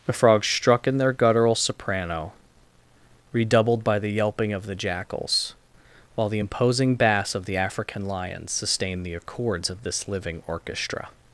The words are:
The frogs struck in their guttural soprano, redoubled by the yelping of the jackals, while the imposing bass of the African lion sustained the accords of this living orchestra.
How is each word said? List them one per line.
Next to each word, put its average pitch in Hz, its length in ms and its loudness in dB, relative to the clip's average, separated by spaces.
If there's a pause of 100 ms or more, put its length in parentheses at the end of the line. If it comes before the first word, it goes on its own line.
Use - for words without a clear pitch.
The - 60 0
frogs 110 340 6
struck - 400 2
in 135 100 0
their 131 160 2
guttural 117 420 4
soprano, 87 760 -4 (960)
redoubled 113 520 4
by 104 160 2
the 104 120 -2
yelping 104 400 0
of 101 140 -4
the 98 100 -6
jackals, - 800 -4 (640)
while 110 140 0
the 107 100 -2
imposing 123 580 2
bass 107 380 2
of 95 120 -6
the 95 120 -2
African 98 480 -4
lion 90 420 -8
sustained 92 560 -4
the 87 100 -8
accords 92 560 -4
of 92 140 -10
this - 240 -6
living 87 380 -6
orchestra. - 640 -8 (240)